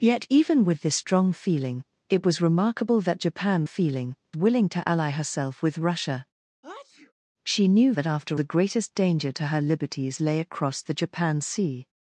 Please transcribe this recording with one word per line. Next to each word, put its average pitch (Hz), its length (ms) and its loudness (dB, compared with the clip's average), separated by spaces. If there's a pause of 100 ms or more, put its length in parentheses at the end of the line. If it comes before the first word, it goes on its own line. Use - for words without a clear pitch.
Yet, 233 300 2
even 285 340 4
with 170 160 2
this 151 140 -2
strong 185 400 2
feeling, 131 500 -2 (260)
it 190 160 2
was 170 160 2
remarkable 208 600 2
that 175 180 -2
Japan 180 460 0
feeling 135 500 -2 (200)
willing 208 340 2
to 175 160 -4
ally 165 240 0
herself 143 540 -4
with 160 160 0
Russia. 160 480 -4 (1160)
She - 240 0
knew 226 260 6
that 156 160 -2
after 151 320 -2
the 147 160 -2
greatest 196 460 0
danger 160 340 0
to 147 160 -6
her 151 140 0
liberties 147 600 -4
lay 156 200 0
across - 420 -6
the 156 120 -6
Japan 160 460 -2
Sea. 139 460 -4 (160)